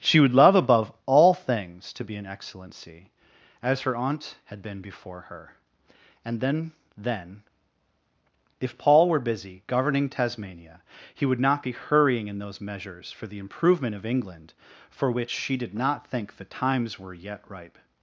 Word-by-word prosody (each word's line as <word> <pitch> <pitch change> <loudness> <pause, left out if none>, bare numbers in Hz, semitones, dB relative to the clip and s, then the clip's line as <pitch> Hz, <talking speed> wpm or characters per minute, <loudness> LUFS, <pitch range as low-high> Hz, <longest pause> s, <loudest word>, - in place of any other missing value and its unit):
She 160 - +6
would 135 -4 +6
love 140 +9 +9
above 120 - +4
all 155 +7 +7
things 105 - -6
to - - -9
be 105 +1 -10
an 105 -1 -10
Excellency, 95 -2 -15 0.5
as 130 +2 -1
her 130 -2 -2
aunt 145 +5 -4
had 105 - -15
been 100 -1 -11
before 90 -1 -15
her: - - -16 0.7
and 115 -1 -6
then 155 +5 -2 0.3
then, 105 -3 -7 1.2
if 130 -1 -7
Paul 150 +4 +6
were 165 -3 +2
busy 100 -7 -6
governing 140 +2 0
Tasmania, 100 -11 -7 0.3
he 140 - -2
would 130 -2 0
not 140 +2 +2
be 130 - -5
hurrying 130 -4 +2
in 100 0 -8
those 100 -1 -11
measures 100 -3 -11
for 110 - -12
the 105 0 -13
improvement 135 - 0
of 100 - -13
England, 95 -9 -6 0.3
for 135 -2 -2
which 120 0 -4
she 135 +1 -3
did 120 -6 -8
not 135 +6 -2
think 115 -5 -7
the 95 - -14
times 125 0 -3
were 95 -1 -14
yet 100 +4 -12
ripe. 90 -4 -16
115 Hz, 165 wpm, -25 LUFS, 100-135 Hz, 1.2 s, love